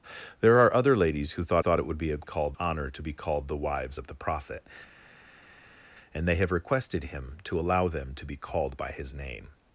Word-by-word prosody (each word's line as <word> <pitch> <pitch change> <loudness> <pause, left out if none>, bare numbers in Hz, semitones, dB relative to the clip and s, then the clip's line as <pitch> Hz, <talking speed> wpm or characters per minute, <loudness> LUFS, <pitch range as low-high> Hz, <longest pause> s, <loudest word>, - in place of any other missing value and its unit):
There 115 +2 +8
are 120 -1 +8
other 135 +2 +6
ladies 75 - +1
who 90 - -4
thought 85 -1 +3
thought 85 0 +4
it - - -1
would 80 - -5
be 80 -1 -2
a 75 - -6
called 75 -1 -4
honor 80 -6 -2
to 70 - -12
be 80 +1 -6
called 75 -1 -4
the 75 - -4
wives 70 -2 -4
of - - -10
the - - -15
Prophet, - - -6 1.4
and 80 +3 -4
they 85 -1 +4
have 95 +1 +1
requested 105 +9 0
him 70 +1 -11
to - - -2
allow 90 +2 +2
them 70 -6 -6
to 75 - -10
be 70 0 -9
called - - -4
by - - -6
his - - -9
name. 70 -3 -11
80 Hz, 215 wpm, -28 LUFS, 70-90 Hz, 1.4 s, There